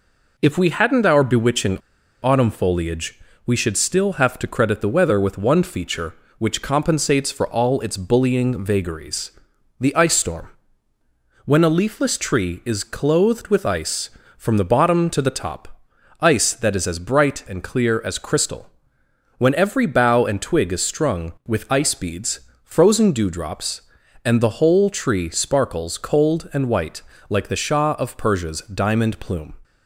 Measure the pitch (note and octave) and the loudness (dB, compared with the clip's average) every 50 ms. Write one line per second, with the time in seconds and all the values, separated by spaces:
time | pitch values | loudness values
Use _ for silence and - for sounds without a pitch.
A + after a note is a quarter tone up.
0 | _ _ _ _ _ _ _ _ - D3 C#3+ F3 F#3 E3 C#3+ - G#3 A#3 C4+ B3+ | _ _ _ _ _ _ _ _ 0 0 2 2 0 0 2 2 0 2 2 2
1 | G#3+ F#3 D3+ C#3+ C#3 A#2 B2+ A#2+ A2 A#2+ A#2+ - - G2+ F#2+ - _ _ _ _ | 4 6 4 4 4 4 2 4 4 2 0 2 -2 -2 -2 -4 _ _ _ _
2 | _ _ _ _ - B2+ C3+ C3+ B2 A2 - - G2+ F#2 F2+ F2 E2 E2 D#2+ D#2+ | _ _ _ _ 0 2 4 4 4 2 0 0 0 0 2 0 -2 -4 -6 -6
3 | - - - _ - - - _ _ - A#2+ A#2 - B2 G2 - - - - F#3 | -8 -12 -14 _ -20 -20 -20 _ _ -2 -2 0 0 -2 0 -2 -4 0 0 0
4 | G3 G3+ E3+ - C3+ B2 - - - - - - A#2 G#2 A2 - - G2+ A#2+ F3 | -2 -2 0 0 0 0 0 -4 -8 -6 0 0 0 0 0 -2 -2 -2 2 2
5 | F#3 D#3 G#2 G2+ G2 G2 - G2 G2 A#2+ D3+ F3+ F3 - - - F2 - - - | 2 4 2 2 2 0 -2 -2 0 2 2 2 0 -2 -6 -8 -6 -6 -8 -8
6 | E2+ D#2+ - - _ _ _ _ A2 A2 - - - - C3+ D3 D3+ - D#3+ D3 | -8 -10 -12 -16 _ _ _ _ -4 -4 -4 -4 -4 -2 -2 0 0 0 0 0
7 | - - D3 C#3 C#3 - - - - - - A2+ A#2+ B2 C3+ C3+ A#2 G#2+ - G2 | 0 0 0 0 0 -4 -4 -4 -4 -2 0 0 0 0 0 -2 -2 -6 -6 -8
8 | F#2 F2 A#2+ B2 C3 B2+ B2+ B2+ B2 B2+ B2+ F2 G2 G2+ G#2 G2 F2+ F2 E2 D#2 | 0 2 2 4 4 2 2 0 0 0 -2 -4 -2 0 0 0 0 -4 -8 -10
9 | - - - - - - _ - _ _ _ _ _ _ _ _ B2 C#3+ - D#3 | -12 -10 -10 -10 -10 -12 _ -20 _ _ _ _ _ _ _ _ -2 0 2 2
10 | E3+ E3 - - - F2+ E2 D#2+ - - - _ _ _ _ _ _ _ _ _ | 2 2 2 0 0 -2 -6 -8 -12 -16 -20 _ _ _ _ _ _ _ _ _
11 | _ _ _ _ _ _ _ _ _ - C#3 D#3 E3+ D#3+ D#3+ F3 G3+ G#3+ - - | _ _ _ _ _ _ _ _ _ 2 4 4 4 4 4 2 0 -2 -2 -4
12 | C#4+ B3+ - - - - - A#2+ F#2 F2 E2+ - _ - A2+ G2+ - _ - - | -4 -2 -2 -4 -4 0 0 0 0 -2 -6 -8 _ -6 -6 -6 -6 _ -8 -4
13 | C#3+ C#3+ D#3 E3+ F#3+ A3+ A#3 A3+ - - G#3 F#3+ - G#2+ F#2+ E2 D#2+ - - - | 0 2 2 4 4 2 0 -2 -2 -2 -2 0 0 -2 -2 -2 -4 -6 -8 -8
14 | - - - - _ - _ _ - - A2+ G#2 F#2+ F2+ A#2 C3 D#3+ E3+ F3 F3 | -8 -12 -14 -20 _ -20 _ _ -2 0 2 2 2 2 4 4 4 4 2 2
15 | E3+ E3 - D3+ C3+ - - - - E2+ - - - - - _ _ _ _ _ | 0 0 -2 -2 -2 -2 -4 -4 -10 -10 -12 -12 -16 -20 -20 _ _ _ _ _
16 | _ _ _ _ D3+ E3+ D3+ G#2 - - - - - G#2+ G2 F#2+ D#2+ F2+ E2+ E2+ | _ _ _ _ 2 2 4 4 2 -2 -2 -2 -2 -2 0 0 -4 -4 -6 -6
17 | F2 G2 B2+ D3 D3 C#3 - - - - G2 F2+ - - - C3 A#2+ A#2 A2+ A2 | -4 0 2 2 2 2 -2 -8 -14 -12 -12 -12 -12 -6 -2 0 0 0 0 -2
18 | - G2 - - - - - C#3+ - - - - - - _ _ _ _ _ _ | -4 -6 -8 -8 -4 -2 -2 -2 -2 -4 -6 -14 -14 -20 _ _ _ _ _ _
19 | _ _ _ _ _ _ _ _ A#2+ C3 C#3 E3 F#3+ G3+ - C4+ B3 D#3+ B2+ C3 | _ _ _ _ _ _ _ _ 2 2 4 2 0 0 0 -2 -2 0 2 2
20 | B2 A#2+ A#2+ B2 A#2 A2 G#2 G2 - - F3 D#3 G#2 E2+ F2+ E2+ - - - - | 4 4 4 4 2 2 -2 -4 -4 -2 0 0 0 0 -2 -4 -4 -6 -4 -2
21 | D#3 C#3 G#2 E2+ E2 D#2+ - _ _ - A2 G#2+ - - C3+ C#3 D3 - - - | -2 -2 -2 -4 -6 -10 -12 _ _ -4 -4 -4 -2 0 0 0 0 -2 -4 -4
22 | F#2 E2+ E2 F2 A2 - - - - - _ _ _ _ - - E3 G#3 A3 G#3+ | -6 -8 -8 -8 -8 -8 -8 -8 -12 -20 _ _ _ _ 2 4 6 6 6 4
23 | A3 G3+ D3 A2+ G#2+ F#2+ E2 E2+ D#2 D2+ F#2+ - - - - - _ _ _ _ | 2 2 4 2 0 0 -2 -4 -8 -8 -8 -8 -8 -10 -10 -10 _ _ _ _
24 | _ _ _ - _ B2+ A#2 A#2 A#2 A2 - - D#3+ D#3+ F3 F#3+ G3+ G3+ - - | _ _ _ -6 _ 2 2 4 2 2 2 2 4 4 6 4 4 2 -2 -4
25 | - - A2 F#2 E2+ E2 - - - - C#3 C#3 B2 - - E2 E2 E2+ - - | -2 -2 -2 0 -2 -4 -4 -6 -2 0 0 0 0 0 -4 -8 -6 -6 -10 -10
26 | - - - D3 D3+ D#3 D#3+ E3 - - - C#3+ C3+ B2 A#2 F#2 E2 D2+ - - | -4 0 2 2 4 2 0 -2 -6 -6 -4 -4 0 0 0 0 0 -4 -10 -16
27 | - - - - - - G#2 G2+ - - G2 - - - D3+ D3 D3+ D3+ D3 - | -20 -20 -20 -20 -8 -2 -2 -2 0 -2 -4 -4 -2 -2 0 0 0 0 0 -2
28 | C3+ - - - - A2+ G2+ F2+ E2+ D#2+ D#2+ - - - G2 - G2+ G#2 A2 A2+ | -6 -6 -6 -2 0 0 0 0 -2 -6 -8 -10 -12 -10 -4 -2 0 0 2 2
29 | A2+ A2 A2 - - - F#2+ D#2+ D2+ C2+ - - - _ _ _ _ | 0 0 -2 -6 -8 -6 -6 -6 -6 -12 -16 -20 -20 _ _ _ _